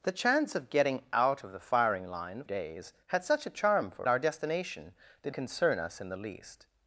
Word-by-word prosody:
The 185 Hz, -, +1 dB
chance 250 Hz, +10 st, +3 dB
of 130 Hz, -, -4 dB
getting 140 Hz, -3 st, +3 dB
out 135 Hz, +4 st, +4 dB
of 95 Hz, -, -13 dB
the 95 Hz, -, -12 dB
firing 95 Hz, -4 st, +2 dB
line 90 Hz, -1 st, -8 dB
days -, -, -8 dB
had 180 Hz, 0 st, 0 dB
such 300 Hz, +4 st, +1 dB
a -, -, -10 dB
charm 210 Hz, -1 st, +2 dB
for -, -, -6 dB
our 125 Hz, +1 st, +5 dB
destination 155 Hz, -, -3 dB, 0.3 s
did -, -, -7 dB
concern -, -, +1 dB
us 85 Hz, +3 st, -6 dB
in 95 Hz, -, -9 dB
the 95 Hz, -, -7 dB
least. 100 Hz, -1 st, -12 dB
130 Hz, 200 wpm, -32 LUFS, -, 0.3 s, our